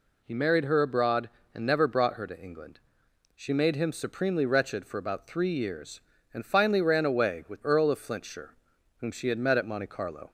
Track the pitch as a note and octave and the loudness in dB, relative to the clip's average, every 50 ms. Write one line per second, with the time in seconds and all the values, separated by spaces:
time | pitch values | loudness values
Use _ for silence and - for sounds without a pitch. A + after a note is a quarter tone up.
0 | _ _ _ _ _ - A#2 A#2+ C#3+ D#3 E3+ E3 D3 C3+ D#3 D3+ D3 C3+ B2 B2 | _ _ _ _ _ -8 -4 -2 0 2 2 2 2 2 2 2 2 2 2 2
1 | A#2+ A#2+ A#2 A#2 A#2 A2+ _ _ _ _ _ A2 A2+ B2 D3+ D3 D#3+ B2+ A2 B2+ | 2 4 2 0 -2 -4 _ _ _ _ _ -4 0 0 4 4 2 2 4 2
2 | B2 A#2+ - - G#2 F2 F2 F2 F#2+ F#2 E2+ D#2+ D#2 - D#2+ - _ _ _ _ | 2 2 0 -4 -10 -10 -10 -12 -12 -14 -14 -14 -16 -18 -20 -20 _ _ _ _
3 | _ _ _ _ _ _ _ - - - C#3 C#3 D3+ E3 D#3 C3+ E3+ E3 - - | _ _ _ _ _ _ _ -12 -4 -2 0 2 2 2 2 2 -2 -2 -2 -6
4 | - A#2+ - - F#3 G3 F#3 E3 C#3+ B2 B2+ C3+ C3 - - G2+ - - - G#2 | -8 -8 -4 -2 -2 0 0 0 0 4 4 2 2 2 -6 -8 -8 -6 -8 -6
5 | F#2 G2+ G2 F#2 _ - - E3 F3+ F#3 E3+ C#3 A#2 G2 F2 D2+ D2 - - - | -4 -4 -6 -6 _ -8 -4 -2 -2 0 0 -2 -4 -4 -6 -8 -12 -16 -20 -20
6 | _ _ _ _ _ _ - A#2 - - - G3 G#3 G#3+ G#3 G3 F3 D#3+ D#3+ D#3+ | _ _ _ _ _ _ -12 -12 -6 2 4 4 4 6 4 4 4 4 4 4
7 | D#3 C#3+ B2+ A#2+ A#2 G2+ F2 E2 D#2 - G2+ - - D3 D3 D#3 D#3 D3+ C3+ - | 4 2 2 2 2 2 0 -4 -10 -12 -14 -8 0 2 2 4 4 2 0 -2
8 | - - A#2 G2 - - - - D2+ - _ _ _ _ _ _ _ _ _ _ | -4 -8 -8 -8 -8 -12 -14 -14 -14 -16 _ _ _ _ _ _ _ _ _ _
9 | - A2+ - - - B2+ A#2 A2+ B2 C3+ C3 B2 G2 A2 G#2+ G#2 G2 - - - | -8 -8 -6 -4 -2 -2 -2 0 2 2 2 2 2 -2 -6 -6 -8 -8 -6 -6
10 | G2 F2 D#2 D2 D#2 - | -6 -6 -8 -12 -16 -16